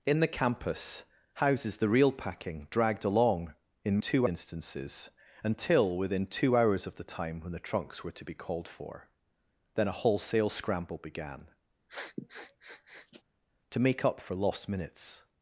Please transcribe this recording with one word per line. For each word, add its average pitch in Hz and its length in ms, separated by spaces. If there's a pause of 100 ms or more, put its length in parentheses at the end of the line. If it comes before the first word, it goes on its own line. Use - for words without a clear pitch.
In 147 160
the 160 80
campus - 760 (300)
houses 127 420
the 110 120
real 131 220
packing 87 600
dragged 113 340
along 101 480 (320)
in 101 140
two 123 300
instances 82 840 (340)
until 110 520
within 95 300
two 123 300
hours 107 320
of - 80
the - 80
time 82 380
when 87 100
the 82 140
trunks 82 360
were 85 80
to - 140
be 85 100
called 87 320
for. - 440 (680)
Then - 100
a 95 120
wholesale 107 520
scramble 87 480
began, 76 500 (2250)
to - 80
make 131 260
up - 140
for - 160
lost 95 340
minutes. - 540 (180)